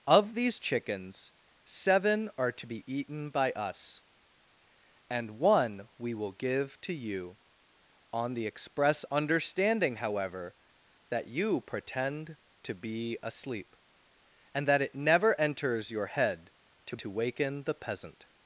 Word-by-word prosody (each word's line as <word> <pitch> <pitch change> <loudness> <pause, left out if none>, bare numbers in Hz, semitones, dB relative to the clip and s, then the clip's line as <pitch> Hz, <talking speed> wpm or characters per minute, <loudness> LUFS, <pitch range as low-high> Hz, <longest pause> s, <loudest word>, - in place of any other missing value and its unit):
Of 210 +2 +8
these 240 0 +2
chickens 95 -1 -3 0.3
seven 210 +3 +4
are 125 -1 +2
to - - -8
be 115 -2 -9
eaten 145 +2 -5
by 135 -3 +2
us, - - -5 1.1
and 115 -3 -4
one 120 - +4
we 120 -1 -4
will 105 -3 -5
give 130 +7 -2
to 185 - -4
you, 95 - -7 0.7
on 115 +2 -2
the 115 -3 -3
express 145 +7 +2
understanding, 160 - +3
however, 95 -5 -4 0.5
that - - -2
you - - 0
pretend 150 +5 -4 0.3
to - - -3
be 115 +3 -5
asleep, - - -5 0.8
and 140 +1 -1
that 140 0 +6
it 135 - -2
never 170 +10 +6
enters 130 -7 +1
your 105 -3 -2
head - - 0 0.4
to - - -7
to 105 - -6
waken 135 +6 -2
the - - -1
peasant." - - -8
130 Hz, 130 wpm, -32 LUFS, 110-150 Hz, 1.1 s, Of